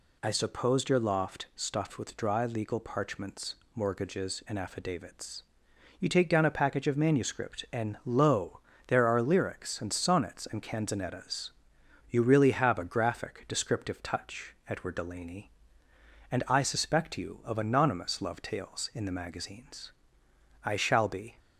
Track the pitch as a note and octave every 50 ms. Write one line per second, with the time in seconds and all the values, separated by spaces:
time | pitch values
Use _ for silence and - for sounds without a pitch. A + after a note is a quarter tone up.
0 | _ _ _ _ - A2 G#2 - A#2 G#2 - - - A#2+ C3 C3+ - - C#3 B2+
1 | A2+ G#2 G2 F#2+ F#2+ F#2 - - - _ _ - - - - G#2+ F#2+ - - -
2 | A2 - - - A#2 G#2+ G2+ A2+ A#2+ A#2+ A#2 A2 G#2 - A#2+ A2 - - - G#2
3 | G2+ - - - G2+ F#2+ - - - - - _ _ _ _ A2+ G#2 G2 F#2+ -
4 | G2 F#2+ - G2+ F#2+ F#2+ - - - - G#2+ G2 F#2 - - - F2+ F#2 F2+ E2
5 | - - _ - - - - - - _ _ _ _ _ _ _ - - - _
6 | F#3 D#3+ - F3+ F#3 D#3+ E3+ D#3+ D#3 D3+ - - D3 C#3 - C#3 - D3+ C3+ C#3+
7 | D#3 D#3+ D#3+ B2 G#2 - - - F#2+ - - - - - - A#2+ A2 G#2+ G#2 -
8 | - B2 A#2+ B2+ D3+ D#3 C3 G#2 F2 D#2+ - - _ _ - _ _ - B2 B2+
9 | A#2+ A#2 A#2 A#2+ A#2 C3+ F3+ F#3+ B2+ F2+ - - - - - - - G#2 - -
10 | - - F3+ E3+ A2 F2 - - - - - A2 - - - A2 G#2+ G2 A2 G2+
11 | F#2 E2 F2 F#2+ - - - - - - _ _ _ _ _ _ _ - - -
12 | _ - - A#2 A#2 B2 C3+ C#3+ C#3 C3+ A#2 B2+ C3 B2 A2 - F2 F2 - A#2
13 | A2 A#2 A#2 - - - - - - - A2 - - - B2 - - - G2 -
14 | - - - - - - - - - - - _ _ - A2+ - - F#2 F2+ -
15 | F2 F2 F2+ F2+ F2 E2+ F2 G2+ G#2+ _ - _ - _ _ - _ _ _ _
16 | - - - - - - C3+ B2+ - - B2+ C#3 C3+ - - - - - D3 D#3+
17 | D#3+ - - - F2 E2+ F#2 F#2+ - A#2 A2+ A2 G#2+ G#2+ A#2+ C3+ D#3 D3 F#2+ F2
18 | F2 - - - G2+ F2 F2 - - - A2 G2+ F#2 - - - - - - -
19 | G#2 F#2+ F2+ F2+ F2 F2 E2+ F2 - - G2+ - - - - - - - _ _
20 | _ _ _ _ _ _ _ _ _ _ _ - - A2 G#2+ G2 - - C3 A#2
21 | A2 G2 F#2+ F#2+ G#2+ A#2 - _ _ _ _